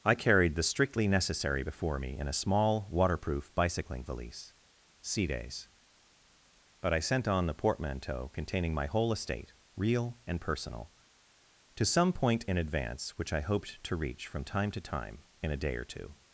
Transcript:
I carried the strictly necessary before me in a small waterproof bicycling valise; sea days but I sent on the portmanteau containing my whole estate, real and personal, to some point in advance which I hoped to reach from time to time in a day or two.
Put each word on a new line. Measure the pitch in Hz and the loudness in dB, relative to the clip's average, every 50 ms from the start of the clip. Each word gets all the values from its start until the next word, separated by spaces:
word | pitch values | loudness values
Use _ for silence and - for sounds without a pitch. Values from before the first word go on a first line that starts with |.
| _ | _
I | 104 - | 4 2
carried | - - 120 104 95 87 85 73 | 4 6 6 8 8 8 6 4
the | 82 82 | 2 0
strictly | - - - 139 135 - 123 107 | 0 4 2 2 2 2 0 4
necessary | 98 98 95 - - 82 - - 76 69 67 | 4 4 4 4 2 -2 -2 0 0 0 0
before | 65 - - - - 80 73 67 | -2 -4 -4 -2 -2 0 0 0
me | 67 64 67 | -2 -4 -4
in | 67 71 | -4 -4
a | 71 71 | -2 -2
small | - - 95 95 104 107 110 107 107 98 104 | -2 0 2 2 4 4 4 2 0 -2 -2
waterproof | - 85 92 90 85 80 - - 71 71 - - - | 2 4 4 4 4 0 0 -2 -2 -2 -4 -4 0
bicycling | - 87 85 - - - - 65 62 62 | 2 2 2 0 -4 -6 -6 -8 -8 -6
valise; | - 65 60 60 58 - - - - - - _ _ _ _ _ _ _ _ | -6 -8 -8 -8 -10 -12 -14 -16 -16 -20 -20 _ _ _ _ _ _ _ _
sea | - - - 113 98 | -8 -6 -2 -2 0
days | 76 67 60 58 - - - - - - - - _ _ _ - _ - _ - - - - _ - _ - _ _ _ _ | -2 -2 -6 -6 -10 -12 -14 -14 -16 -20 -20 -20 _ _ _ -20 _ -20 _ -20 -20 -20 -20 _ -20 _ -20 _ _ _ _
but | - 87 82 | 0 2 2
I | 82 | 2
sent | - - 131 127 110 | 2 2 0 0 2
on | 110 98 92 90 | 2 2 2 2
the | 82 73 | 0 -2
portmanteau | - - 110 95 - 82 73 67 65 - - 67 64 64 65 - | 2 0 0 2 2 -2 -4 -4 -4 -6 -6 -6 -6 -6 -8 -6
containing | - 78 - - 95 87 82 80 | -8 -6 -2 0 0 0 0 0
my | 76 69 | -2 -2
whole | 71 - 110 113 117 | 0 0 0 0 0
estate, | 110 - - - 64 58 - - - - - _ _ | -2 -4 -4 -6 -6 -6 -8 -16 -20 -20 -20 _ _
real | - 95 113 120 120 120 120 120 - - | -2 0 2 2 0 0 -4 -8 -10 -6
and | - 87 82 | -4 -4 -4
personal, | - - 76 - - - 60 57 55 - - - - _ _ _ _ _ _ _ _ - _ _ _ _ - | 0 -2 -2 -2 -4 -8 -8 -10 -12 -14 -16 -20 -20 _ _ _ _ _ _ _ _ -20 _ _ _ _ -2
to | - 113 | 0 0
some | - - 170 175 185 180 | 4 4 4 4 4 2
point | - - 120 117 113 - | 2 2 2 2 2 0
in | - 92 | 0 0
advance | 87 85 76 78 76 64 57 60 - - - - | 2 2 2 0 -2 -2 -2 -6 -8 -10 -10 -6
which | - - - - | -6 -4 -2 -2
I | 78 | -2
hoped | 71 92 104 101 - - - - - | 0 0 0 0 0 -4 -16 -12 -6
to | - 95 | -4 -2
reach | 82 78 65 60 - - | -2 -2 -4 -4 -8 -12
from | - - 76 65 | -8 -6 -6 -6
time | - - 101 101 104 | -2 -2 -2 -2 -2
to | - 92 | -4 -6
time | - - - 71 57 52 53 - - - _ - | -8 -6 -6 -6 -6 -8 -14 -16 -20 -20 _ -6
in | - 80 | -4 -2
a | 73 | -2
day | 69 78 71 64 | 0 -2 -2 -2
or | 58 60 | -4 -6
two. | - - - - - 73 - - _ | -8 -10 -12 -12 -12 -16 -20 -20 _